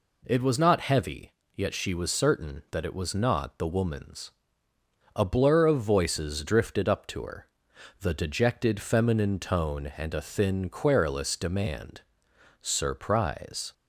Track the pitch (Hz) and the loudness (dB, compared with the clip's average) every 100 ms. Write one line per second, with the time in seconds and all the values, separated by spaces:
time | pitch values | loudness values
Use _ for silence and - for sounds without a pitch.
0 | _ _ - 127 131 123 170 170 - 135 | _ _ -2 0 2 4 4 4 4 2
1 | - 69 50 _ _ - 95 - - 87 | 2 -10 -14 _ _ -6 -4 -4 -4 -2
2 | 85 - 139 147 78 71 - 85 82 92 | -2 0 2 0 -4 -10 -6 -6 -6 -6
3 | 90 95 123 85 67 _ 85 92 95 69 | -6 -2 0 0 -4 _ -4 -2 -2 -6
4 | - - - _ _ _ _ _ _ _ | -12 -16 -18 _ _ _ _ _ _ _
5 | _ - 95 127 135 160 156 147 107 101 | _ -2 2 4 6 6 6 4 4 4
6 | 85 - 76 76 76 110 104 107 98 98 | 4 -2 -4 -6 2 2 2 0 0 0
7 | - - 57 - _ _ _ - - _ | -2 -10 -10 -14 _ _ _ -20 -20 _
8 | 90 78 80 - 120 - 117 104 - 117 | -4 -2 -4 2 0 2 0 0 0 2
9 | 117 113 101 95 - 90 78 73 71 - | 4 2 2 -2 0 0 0 -4 -8 -8
10 | 78 78 - - 98 95 92 - 147 131 | -6 -6 -6 -2 0 0 -4 -2 2 4
11 | 78 69 73 - 85 98 101 62 - - | 2 -2 -4 -4 -2 -2 -2 -6 -10 -18
12 | _ _ _ _ - _ - - 71 65 | _ _ _ _ -20 _ -6 -2 -2 -4
13 | - 110 87 - - - - _ | 0 0 0 -4 -12 -12 -12 _